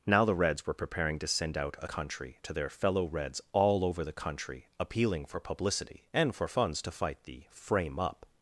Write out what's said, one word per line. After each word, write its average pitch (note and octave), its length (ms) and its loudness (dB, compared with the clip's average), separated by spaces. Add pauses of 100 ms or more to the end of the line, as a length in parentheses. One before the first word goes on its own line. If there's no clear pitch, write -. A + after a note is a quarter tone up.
Now G#2 200 8
the G#2+ 80 4
Reds E2+ 320 2
were - 80 -2
preparing D#2 460 -2
to D2+ 80 -6
send D#2+ 300 -2
out D2 220 -4
a - 80 -8
country C2+ 560 -8
to - 120 -10
their D2 180 -2
fellow F#2+ 340 2
Reds D2 360 -4 (120)
all G2 320 4
over E2+ 180 0
the D2+ 100 -4
country, - 560 -8 (100)
appealing G2+ 480 0
for - 120 -8
publicity, - 760 -4
and D3+ 220 2
for - 140 -2
funds F#2+ 340 0
to F2 80 -4
fight D2+ 340 -4
the B1+ 280 -14
"frame E2 460 0
up." - 260 -2 (160)